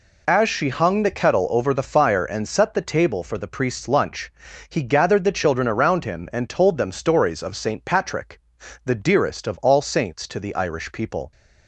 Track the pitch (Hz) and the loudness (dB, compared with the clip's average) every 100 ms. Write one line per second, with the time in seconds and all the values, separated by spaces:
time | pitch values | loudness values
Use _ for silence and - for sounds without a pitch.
0 | _ _ - 185 220 - 143 127 170 208 | _ _ 0 2 2 0 -4 2 2 2
1 | 202 - 165 113 90 117 127 135 - 151 | 0 2 4 4 2 2 2 -2 0 2
2 | 139 98 87 107 107 - 214 - - 156 | 4 2 0 -4 -2 0 0 0 -2 2
3 | 170 185 - 104 101 - 127 - - 139 | 2 0 -6 -8 -8 -4 -4 -4 0 2
4 | 101 - - _ - - - 170 120 143 | 2 -4 -14 _ -20 -20 -6 -4 2 2
5 | 175 208 190 - 156 127 123 107 151 180 | 4 4 2 0 0 2 0 2 2 2
6 | 113 85 90 120 123 - 190 156 98 - | -2 -8 -6 -6 -6 2 2 2 -4 -2
7 | - 160 98 80 85 98 113 110 - 180 | 2 4 2 0 -8 -4 -4 -4 0 -2
8 | - - - - _ _ - - - 113 | 0 -8 -8 -20 _ _ -20 -10 -4 0
9 | 147 190 87 - - 95 123 143 - - | 2 2 2 -4 -8 -2 2 2 2 -2
10 | 104 - - 113 98 - 92 80 - - | -2 -8 -10 -8 -6 -4 -4 -6 -10 -8
11 | 113 85 65 _ _ _ | -6 -6 -10 _ _ _